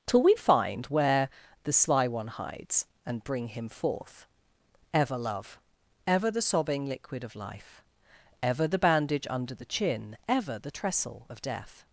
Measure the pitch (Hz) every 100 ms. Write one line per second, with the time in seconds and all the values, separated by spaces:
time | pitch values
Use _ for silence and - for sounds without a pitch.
0 | - 247 320 440 - 135 98 101 - 151
1 | 143 135 135 - - _ - 139 - 135
2 | 127 117 110 - 98 - - - - _
3 | - 120 - 131 117 117 113 - 151 95
4 | - - - _ _ _ _ _ _ 156
5 | 139 127 117 101 - - _ _ _ _
6 | - 185 220 226 - 175 156 143 139 131
7 | - 131 120 - 101 101 - - _ _
8 | _ - _ _ 123 127 160 180 180 160
9 | 147 147 - 131 123 131 - - 196 110
10 | 107 107 - 262 180 110 - - 196 -
11 | - 110 117 113 135 104 104 - _